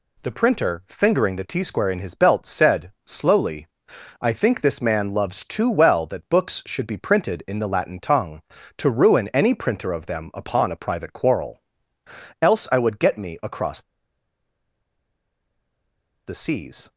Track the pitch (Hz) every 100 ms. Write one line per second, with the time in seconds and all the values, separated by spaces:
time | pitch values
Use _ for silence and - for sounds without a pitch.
0 | _ _ 127 - 240 247 98 85 _ -
1 | 208 165 104 92 92 175 - - 98 92
2 | 95 - 175 110 - - 151 92 92 _
3 | - - 147 202 101 78 76 _ _ -
4 | - - 120 - 220 247 143 - 117 107
5 | 101 101 101 - - - 247 170 160 90
6 | 80 92 _ 175 180 - - - 110 101
7 | - 208 - 85 - 104 104 92 - 92
8 | - 143 87 78 _ - - - 143 117
9 | 196 147 98 135 214 226 - 104 98 85
10 | 78 82 80 - - 123 113 82 - 87
11 | - - 127 107 71 - _ _ _ _
12 | - - - _ 165 220 - 131 117 107
13 | 165 - 95 82 - - 82 73 _ _
14 | _ _ _ _ _ _ _ _ _ _
15 | _ _ _ _ _ _ _ _ _ _
16 | _ _ - 135 - 131 67 - -